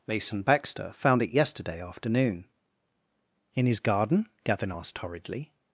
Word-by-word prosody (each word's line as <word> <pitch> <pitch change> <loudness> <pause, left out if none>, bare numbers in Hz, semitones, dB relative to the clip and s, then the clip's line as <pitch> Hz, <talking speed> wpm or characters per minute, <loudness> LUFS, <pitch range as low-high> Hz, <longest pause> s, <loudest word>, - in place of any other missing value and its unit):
Mason 105 -1 +1
Baxter 140 +6 +2
found 130 -3 +3
it 115 - -2
yesterday 120 - 0
afternoon."" 110 +1 -2 1.1
In 125 +1 +1
his 120 -4 +2
garden?" 160 - +1 0.2
Gavin 100 -3 -1
asked 85 -2 -3
hurriedly. 90 - -10
110 Hz, 125 wpm, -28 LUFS, 95-130 Hz, 1.1 s, found